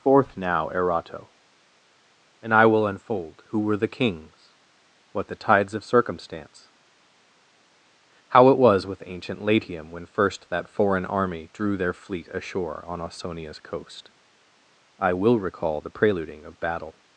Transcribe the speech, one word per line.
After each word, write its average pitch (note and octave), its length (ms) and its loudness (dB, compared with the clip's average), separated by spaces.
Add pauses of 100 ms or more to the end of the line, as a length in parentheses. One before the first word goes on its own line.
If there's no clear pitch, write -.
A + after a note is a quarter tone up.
Forth C3+ 340 4
now, F2 340 -2
Erato! F2+ 580 -2 (1120)
and A2+ 140 0
I A2 100 10
will A2 220 4
unfold F#2+ 600 -8
who A2 120 -4
were G#2 160 0
the G#2 140 -2
kings, E2 640 -6 (580)
what G2 160 -6
the - 80 -12
tides G2+ 400 2
of G#2 80 -6
circumstance, - 840 -4 (1600)
how B2+ 200 8
it C3+ 100 4
was G2+ 260 4
with F#2+ 220 -10
ancient F#2 360 -12
Latium F2+ 480 -2
when F2 140 -14
first - 460 -2
that F2 180 -6
foreign F#2+ 380 0
army F#2 460 -4
drew G#2 220 -2
their F2+ 200 -2
fleet F2 360 -10
ashore F2+ 560 -8
on E2+ 140 -8
Ausonia's E2 580 -10
coast; - 520 -14 (880)
I F#2 140 2
will G#2+ 260 2
recall E2 420 -4
the - 140 -14
preluding D#2 500 -2
of E2 140 -20
battle. E2 400 -8 (180)